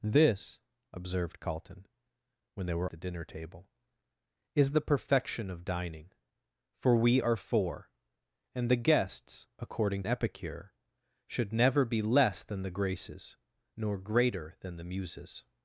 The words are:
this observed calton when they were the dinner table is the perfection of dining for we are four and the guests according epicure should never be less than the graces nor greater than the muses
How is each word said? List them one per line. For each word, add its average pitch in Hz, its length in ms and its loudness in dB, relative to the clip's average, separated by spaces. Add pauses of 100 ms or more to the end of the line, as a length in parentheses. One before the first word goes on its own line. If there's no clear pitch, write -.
this 110 580 4 (300)
observed 90 480 -4
calton 85 460 -8 (680)
when 95 100 -4
they 87 80 -2
were 87 160 0
the - 80 -10
dinner 87 260 -6
table 85 480 -12 (800)
is 139 180 4
the 147 100 2
perfection 131 680 0
of 87 140 -8
dining 87 480 -6 (640)
for 120 220 4
we 120 240 4
are 117 160 0
four 87 520 -2 (640)
and 120 160 -2
the 123 60 6
guests 120 720 0 (120)
according 98 480 -2
epicure 98 680 -4 (540)
should 110 260 -4
never 123 320 4
be 113 160 0
less 113 440 2
than 95 180 -6
the 95 80 -4
graces 92 680 -4 (380)
nor 104 240 -4
greater 98 640 0
than 87 160 -8
the 85 80 -10
muses 92 640 -8 (200)